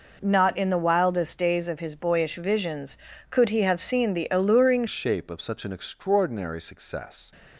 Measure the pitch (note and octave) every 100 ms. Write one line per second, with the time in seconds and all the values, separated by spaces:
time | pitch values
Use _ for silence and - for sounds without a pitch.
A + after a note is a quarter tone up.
0 | - - G3+ G3 F#3 - F#3+ F3+ E3 E3+
1 | F#3 F3+ D#3+ - F3 F3 E3+ D#3 E3 D3+
2 | F3 E3+ D#3 - F3 G#3+ F3+ D3 C#3+ -
3 | - - - - A3 A3 F#3+ F3+ - B3
4 | A3+ F3 - F3+ G3 A#3 B3+ B3 A#3 -
5 | B2 F#2+ - E2+ - G#2+ G2+ F#2+ - -
6 | F#3 G3+ F3 A2 E2+ E2 - - - D2
7 | - - - - -